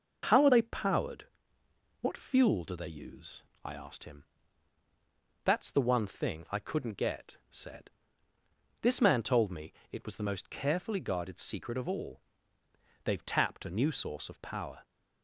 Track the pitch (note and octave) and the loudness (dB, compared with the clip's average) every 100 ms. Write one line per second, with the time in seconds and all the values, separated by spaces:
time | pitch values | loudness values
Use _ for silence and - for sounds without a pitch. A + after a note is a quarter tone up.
0 | _ _ - A#3 D4 A#3+ - - G3 D3+ | _ _ 6 8 8 6 4 -4 0 0
1 | C#2+ C#2 - _ _ _ _ _ _ _ | 0 -8 -16 _ _ _ _ _ _ _
2 | - - - B3+ A#3+ G2 E2 F2 E2+ D2+ | -6 -6 0 4 6 4 -2 -6 -6 -8
3 | C2 C2 D#2 - _ _ - D2 C#2+ - | -12 -12 -16 -16 _ _ -10 -8 -10 -12
4 | - D2 - _ _ _ _ _ _ _ | -14 -16 -20 _ _ _ _ _ _ _
5 | _ _ _ _ - A3 - C#3+ A#2+ B2 | _ _ _ _ 0 0 2 0 4 2
6 | G#2 - C3 D#2+ E2 G#2 - D#3 B2+ G2+ | 0 -4 -4 -4 -6 -6 -4 -4 -4 -2
7 | A#2 C#2+ - - _ - - C2 - _ | -4 -4 -12 -20 _ -12 -12 -12 -18 _
8 | _ _ _ _ _ _ _ _ A#3 B3 | _ _ _ _ _ _ _ _ 0 4
9 | G#3+ B2 - B2 G#2 E2 D#2+ _ _ - | 4 4 4 4 4 -2 -8 _ _ -8
10 | - - G#2 G2 - - C#3 F3 - G3+ | -8 -4 -2 -2 -6 -4 -2 -2 -2 -4
11 | A2+ F2+ F2 F#2 - G2 - A#2+ C3 F#3+ | -2 -2 -4 -6 -6 -6 -4 -4 -4 -4
12 | D2+ C2 _ _ _ _ _ _ _ _ | -6 -12 _ _ _ _ _ _ _ _
13 | - G2 - - A#2+ - F2 F#2 D3 - | -2 -2 0 2 0 -2 -4 0 0 0
14 | E2 D2+ - - - G#2+ D#2+ C#2+ _ _ | -4 -6 -8 -10 -8 -6 -6 -10 _ _
15 | _ _ | _ _